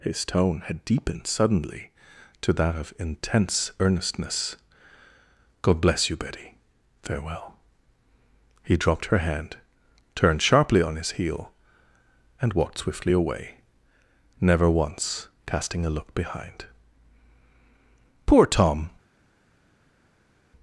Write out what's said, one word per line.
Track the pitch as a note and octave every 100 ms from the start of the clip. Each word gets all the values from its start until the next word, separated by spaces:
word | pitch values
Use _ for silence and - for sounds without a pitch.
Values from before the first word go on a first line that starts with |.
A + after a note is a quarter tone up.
(His | - -
tone | - F2+ F#2 D#2+
had | - D#2+
deepened | - G#2+ - E2 -
suddenly | - A2 G2 D2+ A1 - _ - - - _
to | -
that | F2 E2
of | D#2+ D2+ -
intense | E2+ D2+ - A#2 F#2 - - -
earnestness) | F#2+ F2+ - - D2 - - - _ _ - - - _ _ _ _ _
"God | - E2+
bless | E2+ - -
you, | D#2+
Betty; | - - - _ _ _ _ _
farewell." | - C#2+ D#2 E2 - - _ _ _ _ _ _ _ _ _ _
He | - E2
dropped | - D#2+
her | - G#2+
hand, | E2 D2+ E2 - _ _ _ _ _
turned | - E2+ D#2
sharply | - C#3 D3 G2+
on | D#2+
his | D#2 E2
heel, | - E2+ D2+ - _ _ _ _ _ _ _ _ _
and | B2
walked | F2+ D2 -
swiftly | - - F2+
away, | F2+ D#2 G#1+ - - _ _ _ _ _ _ _ _
never | F2+ E2+ E2+
once | E2 D2+ - - - - _ -
casting | D#2+ - F2
a | E2
look | D2+ -
behind. | - E2+ - - - - _ _ _ _ _ _ _ _ _ _ _ _ _ _ _ -
Poor | C#4 D#3+
Tom! | - E2+ D2+ D#2+ - _ _ _ _ _ _ _ _ _ _ _ _ _ _ _ _